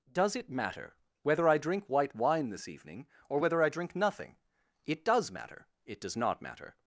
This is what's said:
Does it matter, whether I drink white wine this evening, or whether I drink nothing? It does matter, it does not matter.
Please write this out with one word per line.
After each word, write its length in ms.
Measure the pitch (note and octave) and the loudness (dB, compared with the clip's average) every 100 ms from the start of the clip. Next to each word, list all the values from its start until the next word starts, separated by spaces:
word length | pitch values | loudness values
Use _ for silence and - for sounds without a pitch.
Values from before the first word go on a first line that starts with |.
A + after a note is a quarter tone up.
| _ | _
Does 260 | F3 G3+ | 2 2
it 140 | E3+ - | 0 -4
matter, 460 | C3 G2+ D#2 - _ _ _ | -2 -2 -4 -14 _ _ _
whether 240 | C#3+ D#3 E3+ | 0 4 6
I 100 | D3+ | 4
drink 280 | D3+ G3 G3 | 2 -4 0
white 280 | C3+ C#3+ | 0 0
wine 340 | G#2+ B2 D#3+ B2+ | 0 2 2 -2
this 180 | F#2 - | -6 -10
evening, 400 | D2 D2 F2+ - _ _ | -14 -14 -16 -16 _ _
or 100 | C#3+ | 0
whether 240 | E3 E3 | 2 4
I 80 | D#3 | 2
drink 260 | D#3+ F3 F3+ | 2 -6 0
nothing? 400 | G3+ - D2+ _ _ _ _ _ - | -2 -2 -14 _ _ _ _ _ -8
It 180 | D#3+ | -4
does 280 | - A#3+ C3+ | 2 2 0
matter, 360 | E2+ A1+ - - _ - | -10 -14 -18 -20 _ -16
it 140 | G2+ | -10
does 160 | F#2+ A2+ | -8 -2
not 260 | A2+ F2+ | -2 -2
matter. 340 | - - - _ _ | -8 -14 -18 _ _